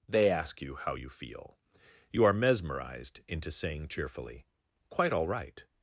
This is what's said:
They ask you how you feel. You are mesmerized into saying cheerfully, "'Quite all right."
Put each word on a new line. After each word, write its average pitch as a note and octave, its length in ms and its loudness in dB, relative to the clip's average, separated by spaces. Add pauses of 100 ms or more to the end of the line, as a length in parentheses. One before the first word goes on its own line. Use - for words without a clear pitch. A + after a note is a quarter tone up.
They G#2 220 6
ask D#2+ 320 -2
you C#2 140 -8
how C#2 200 -4
you C2 160 -10
feel. - 480 -16 (540)
You A#2 120 4
are G#2 100 8
mesmerized D2 920 0
into E2 240 -6
saying D#2 380 -4
cheerfully, B1 560 -8 (440)
"'Quite F3 240 0
all E2 140 2
right." G2+ 360 -6 (200)